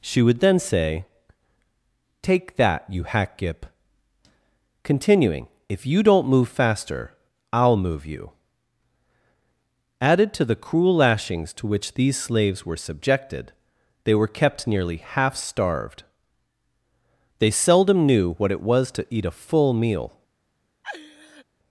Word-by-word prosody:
She 125 - +1
would 120 0 +3
then 190 +2 +5
say," 80 - -2 1.2
Take 185 -1 -1
that, 105 - +1
you 90 -3 -7
Hack - - -3
gip!" - - -8 1.2
continuing," 140 - +2 0.2
If 100 - -8
you 165 +11 +2
don't 195 -9 +5
move 130 -3 +3
faster, 115 -3 -3 0.4
I'll 120 0 +4
move 85 -7 -4
you!" 75 0 -13 1.7
Added 175 +10 +4
to - - -1
the - - -1
cruel 175 +3 +1
lashings 105 - +1
to - - -9
which 100 0 -4
these 130 +4 0
slaves 105 -4 -2
were 80 -2 -7
subjected, 135 - -4 0.5
they 110 - +3
were 110 +1 +2
kept 145 +6 -1
nearly 95 -7 -3
half 135 +10 -2
starved. 135 0 -5 1.3
They 110 -1 +2
seldom 180 - +5
knew 100 -10 +3
what 100 +4 -2
it 100 - -5
was 125 +4 +1
to - - -6
eat 110 -3 -4
a 85 - -3
full 145 - 0
meal. 115 -2 -3
120 Hz, 125 wpm, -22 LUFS, 100-145 Hz, 1.7 s, then